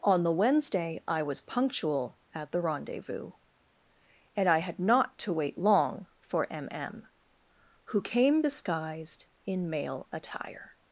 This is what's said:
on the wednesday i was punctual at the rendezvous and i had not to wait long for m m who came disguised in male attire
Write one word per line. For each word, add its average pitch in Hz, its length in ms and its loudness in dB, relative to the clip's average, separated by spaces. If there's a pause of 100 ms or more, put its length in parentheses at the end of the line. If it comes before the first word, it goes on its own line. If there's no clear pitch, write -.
on 180 200 4
the 170 80 4
wednesday 185 760 2
i 160 140 0
was 143 200 -2
punctual - 760 -2 (160)
at 151 180 -6
the 180 100 0
rendezvous 151 720 -4 (1040)
and 196 140 2
i 160 100 6
had 170 220 -4
not 226 400 2
to 190 140 -2
wait 151 240 -2
long 180 480 2 (140)
for - 300 -2
m - 220 -6
m - 360 -8 (800)
who 208 160 0
came 277 400 2
disguised 160 880 -2 (200)
in 185 240 -2
male 143 420 -4
attire - 680 -10 (140)